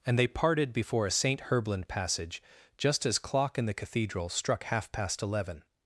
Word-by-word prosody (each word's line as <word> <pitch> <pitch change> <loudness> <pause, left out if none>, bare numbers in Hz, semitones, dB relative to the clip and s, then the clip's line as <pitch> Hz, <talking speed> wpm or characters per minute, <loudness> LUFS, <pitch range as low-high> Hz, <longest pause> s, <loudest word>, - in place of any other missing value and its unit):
And 125 -2 +3
they 125 0 +6
parted 150 -3 +2
before 115 -1 0
a 95 - -2
Saint 135 +8 +3
Herbland 105 -7 -1
Passage 80 +1 -2 0.4
just 145 0 +2
as - - +4
clock 135 0 0
in 125 - +1
the 105 - -2
cathedral 100 -5 -3
struck - - 0
half - - -2
past - - -3
eleven. 100 -7 -4
115 Hz, 185 wpm, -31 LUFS, 100-135 Hz, 0.4 s, they